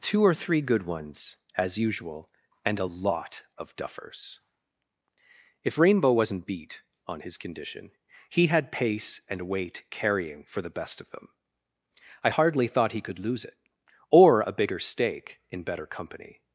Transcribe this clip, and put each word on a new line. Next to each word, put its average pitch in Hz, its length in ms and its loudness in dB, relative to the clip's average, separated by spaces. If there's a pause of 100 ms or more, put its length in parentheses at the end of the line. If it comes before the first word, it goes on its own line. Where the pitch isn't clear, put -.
Two 208 240 2
or 185 80 8
three 160 280 0
good 120 220 0
ones, 78 540 -8 (180)
as 92 220 -2
usual, 87 520 -4 (360)
and 104 140 0
a 95 60 0
lot 90 600 -4 (140)
of - 200 -14
duffers. - 640 -12 (1200)
If - 140 -2
Rainbow 165 360 6
wasn't 104 340 2
beat 82 360 -8 (240)
on 82 140 -8
his 90 160 -10
condition, 78 540 -12 (380)
he 175 180 2
had 151 240 0
pace - 580 -2
and 90 200 -6
weight 95 420 -6
carrying 87 540 -2
for - 160 -6
the 85 100 -10
best - 300 -8
of - 100 -18
them. - 180 -18 (960)
I 113 80 2
hardly 147 380 2
thought 113 260 0
he 110 80 -4
could 92 180 -10
lose 110 240 -4
it, - 140 -16 (520)
or 156 320 10
a 98 100 -2
bigger 98 280 -2
stake - 680 -6
in 90 140 -10
better 82 220 -8
company. - 560 -14 (120)